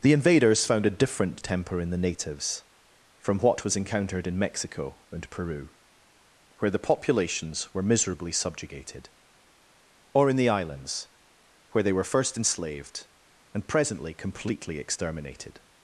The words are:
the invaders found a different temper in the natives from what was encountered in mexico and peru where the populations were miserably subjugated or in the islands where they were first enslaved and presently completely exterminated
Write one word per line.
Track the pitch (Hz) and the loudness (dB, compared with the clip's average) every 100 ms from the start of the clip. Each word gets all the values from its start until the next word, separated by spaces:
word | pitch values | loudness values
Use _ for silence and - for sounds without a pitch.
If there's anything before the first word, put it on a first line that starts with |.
the | 139 | 6
invaders | 147 147 165 117 110 | 6 8 8 8 6
found | - 110 104 | 4 4 2
a | 95 | 2
different | 135 - 92 - | 0 2 -2 -2
temper | - 90 87 90 | -4 -4 -2 -4
in | 85 | -2
the | 90 | 0
natives | 90 82 82 73 - - _ _ _ _ _ _ | 0 -2 -8 -6 -8 -8 _ _ _ _ _ _
from | - 98 | -2 2
what | 120 - | 2 2
was | 104 | -2
encountered | 98 95 107 98 92 | -2 -2 -4 -2 -4
in | 90 90 | -4 -2
mexico | 101 - - - 67 - _ | -2 -4 -10 -8 -10 -12 _
and | 85 - | -12 -10
peru | - 85 73 71 _ _ _ _ _ _ _ _ _ | -8 -6 -8 -12 _ _ _ _ _ _ _ _ _
where | 104 | -2
the | 95 | 0
populations | - 156 - 120 87 - 80 78 - | 0 0 2 2 2 -4 -6 -8 -6
were | 95 | -2
miserably | 98 113 98 85 85 | 2 4 2 -4 -4
subjugated | - - - 80 71 - - - _ _ _ _ _ _ _ _ _ _ | -4 -4 -8 -12 -14 -14 -16 -18 _ _ _ _ _ _ _ _ _ _
or | 139 139 | 4 4
in | 131 | 4
the | 123 | 4
islands | 101 82 69 69 - - _ _ _ _ _ _ | 2 -2 -8 -10 -10 -12 _ _ _ _ _ _
where | 113 | 0
they | 101 | 2
were | 95 95 | 2 2
first | 131 127 113 | 0 0 -2
enslaved | 110 - 82 71 69 - - _ _ _ _ | -2 -2 -6 -8 -12 -16 -18 _ _ _ _
and | - - | -8 0
presently | 156 147 87 80 | 0 0 -4 -10
completely | 80 98 - - 110 - 76 | -8 -10 -6 -6 -6 -6 -8
exterminated | - - 85 80 71 67 - - _ _ | -8 -6 -4 -6 -10 -14 -18 -20 _ _